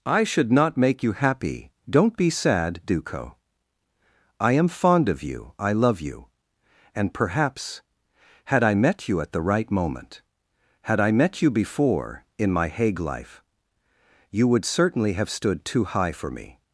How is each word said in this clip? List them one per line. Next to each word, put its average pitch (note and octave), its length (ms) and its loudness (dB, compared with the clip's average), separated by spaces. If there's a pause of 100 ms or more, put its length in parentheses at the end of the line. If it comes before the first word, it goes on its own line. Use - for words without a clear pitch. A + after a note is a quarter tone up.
I F#3 180 2
should D3 280 0
not D3+ 260 4
make C3 280 0
you A2+ 80 2
happy... G2 580 -4 (200)
Don't G3+ 260 4
be E3+ 140 2
sad, F2+ 560 0
Duco. D2 480 -4 (1040)
I A2+ 120 2
am D#3+ 160 4
fond F3 400 2
of D2+ 160 -4
you, B1+ 340 -10
I G2+ 140 -2
love A2 280 2
you. C#2 280 -10 (640)
And G2+ 180 -2
perhaps... A#2+ 720 -4 (640)
had B2 180 2
I G#2+ 120 4
met C3+ 340 2
you F2+ 100 0
at D2 140 -8
the E2 80 -2
right G#2 280 -2
moment. D#2+ 520 -4 (600)
Had G#2+ 200 0
I G#2+ 100 2
met A2+ 300 2
you D#3+ 80 4
before, G2+ 760 -2 (140)
in G#2 120 0
my E2+ 200 0
Hague A2 300 -2
life... C2+ 420 -8 (880)
you A#2 180 2
would A#2+ 160 2
certainly B2 500 0
have G2+ 160 -4
stood - 360 -4
too A#2 180 0
high F2+ 300 -2
for D2+ 160 -10
me. A1 300 -14 (140)